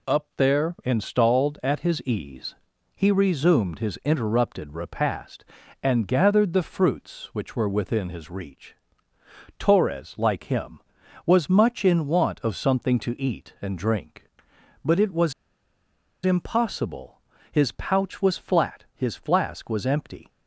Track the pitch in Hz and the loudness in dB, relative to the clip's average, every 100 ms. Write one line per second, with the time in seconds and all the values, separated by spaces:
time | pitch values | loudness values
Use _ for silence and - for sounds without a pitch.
0 | - 147 _ - 135 143 160 175 123 117 | 0 -2 _ 0 2 2 -2 -4 -2 -2
1 | - - 117 127 143 147 131 147 175 156 | 0 2 4 4 0 -2 -4 -2 -2 -4
2 | - 107 69 65 - - _ _ _ _ | -2 -4 -4 -12 -16 -18 _ _ _ _
3 | 196 190 196 151 160 151 95 82 110 - | 2 4 2 2 4 4 2 -2 -4 -4
4 | 143 156 110 117 117 - 73 76 - - | -2 0 2 0 0 -4 -10 -8 -8 -4
5 | 147 92 - - _ - - - 135 120 | -4 -4 -12 -20 _ -20 -20 -6 -2 0
6 | 101 127 196 208 208 180 - - 180 87 | 0 2 4 4 2 -2 -4 0 0 0
7 | - - - 107 - - 104 101 98 110 | -12 -18 -10 -10 -6 -2 0 0 0 -2
8 | 92 82 78 92 90 - - _ _ _ | -2 -8 -8 -10 -10 -14 -20 _ _ _
9 | _ _ _ - - _ - 202 123 67 | _ _ _ -20 -20 _ 2 4 2 -2
10 | 76 - 110 101 - 123 - - _ _ | -10 0 0 0 -2 -4 -4 -16 _ _
11 | - - - 185 156 185 233 - 185 170 | -20 -8 2 2 4 2 2 2 2 2
12 | 143 175 131 87 117 101 139 131 - 123 | 0 0 0 -2 -4 -2 0 0 2 0
13 | - 117 135 85 - _ 98 90 104 107 | 0 -4 -4 -4 -10 _ -8 -2 -2 -2
14 | 62 - _ _ _ _ _ _ 135 170 | -4 -20 _ _ _ _ _ _ -2 0
15 | 208 165 165 - _ _ _ _ _ _ | 0 0 -2 -2 _ _ _ _ _ _
16 | _ _ 185 180 - 233 226 - 101 69 | _ _ 0 0 0 -2 -2 -4 -6 -6
17 | 64 _ _ _ _ 151 139 - - 196 | -14 _ _ _ _ 0 0 -2 -2 0
18 | 190 - 190 185 - 180 135 - _ _ | -2 0 0 0 0 0 0 -6 _ _
19 | 123 - - 180 113 78 - 110 113 147 | -6 -4 0 0 0 -8 -6 -4 0 -2
20 | - - - _ | -4 -16 -16 _